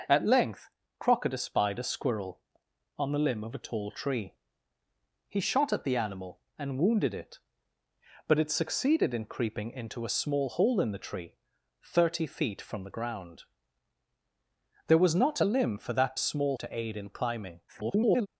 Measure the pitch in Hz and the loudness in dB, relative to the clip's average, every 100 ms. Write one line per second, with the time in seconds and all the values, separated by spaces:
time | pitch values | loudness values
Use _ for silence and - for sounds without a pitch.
0 | - 143 170 262 131 104 - _ _ _ | 4 2 6 4 4 -4 -16 _ _ _
1 | - 247 135 131 - - 104 101 - - | 2 4 2 -4 -2 2 2 0 -6 -2
2 | 135 110 95 - _ _ _ _ _ - | 0 0 -4 -8 _ _ _ _ _ -6
3 | 143 147 147 110 110 117 - 113 104 - | -2 0 0 0 -4 -8 -6 -4 -4 -4
4 | 143 131 95 _ _ _ _ _ _ _ | -2 -2 -4 _ _ _ _ _ _ _
5 | _ _ _ 208 - 262 294 202 143 123 | _ _ _ -4 0 0 2 0 0 0
6 | 107 95 92 - _ - 139 131 185 226 | -2 -4 -10 -12 _ -8 -4 2 4 4
7 | 139 95 - - _ _ _ _ _ _ | 2 -2 -10 -18 _ _ _ _ _ _
8 | _ - - 151 151 - 160 - 262 311 | _ -20 2 2 2 -2 -2 0 2 2
9 | 160 117 107 - 113 - 107 120 113 - | 2 0 -6 -2 -2 -2 -6 -8 -8 -6
10 | 117 - - 143 139 - 220 226 120 101 | -4 -4 -2 -2 -2 2 2 2 0 -2
11 | - 98 85 _ _ _ _ _ - - | -6 -8 -8 _ _ _ _ _ 0 2
12 | 165 - 156 - 127 98 - 107 95 113 | 2 2 -6 -2 -2 -2 -8 -8 -6 -6
13 | 120 107 87 85 - _ _ _ _ _ | -4 -6 -10 -14 -20 _ _ _ _ _
14 | _ _ _ _ _ _ _ _ - 165 | _ _ _ _ _ _ _ _ 2 4
15 | 180 165 277 - 202 254 160 101 - 117 | 6 4 2 2 0 2 0 -2 -2 0
16 | 131 - - 147 143 131 - 117 113 104 | 0 0 -4 0 0 -2 -4 -4 -4 -6
17 | 101 - 120 117 95 82 _ - - 208 | -8 -4 -4 -2 -8 -12 _ -8 -2 0
18 | 233 247 208 | 2 2 0